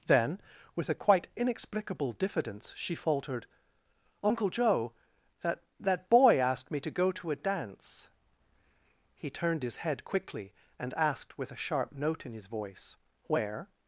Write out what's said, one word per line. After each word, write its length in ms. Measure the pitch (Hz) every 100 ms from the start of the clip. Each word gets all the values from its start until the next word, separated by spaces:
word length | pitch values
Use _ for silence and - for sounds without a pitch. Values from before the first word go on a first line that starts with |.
| -
Then, 340 | 135 117 190 - - -
with 140 | - 160
a 60 |
quite 320 | - - 190 - -
inexplicable 760 | 240 233 - 175 - 151 135
diffidence 600 | 107 185 - 120 101 -
she 200 | - -
faltered, 500 | 151 - 143 139 127 - _ _ _ _ _ _ _
"Uncle 260 | 208 226 202
Joe, 440 | - 240 143 113 _ _ _ _ _
that 200 | 170 - _ _
that 300 | 196 180 _
boy 300 | 240 262 147
asked 320 | 127 135 -
me 80 | 147
to 120 | 151
go 200 | 151 185
to 200 | 180 170
a 40 |
dance." 760 | 151 196 190 110 - - - - _ _ _ _ _ _ _ _ _ _ _
He 140 | 147
turned 320 | - 170 160
his 140 | 123 -
head 280 | 165 139
quickly 480 | - 190 - 127 98 _ _ -
and 160 | 131
asked 420 | 143 156 131 - -
with 140 | 131
a 60 | 123
sharp 360 | - 131 131
note 320 | 139 147 156
in 80 | 123
his 140 | 113 98
voice: 500 | 110 101 95 - - _ _ -
"Where?" 420 | 156 104 107 185 _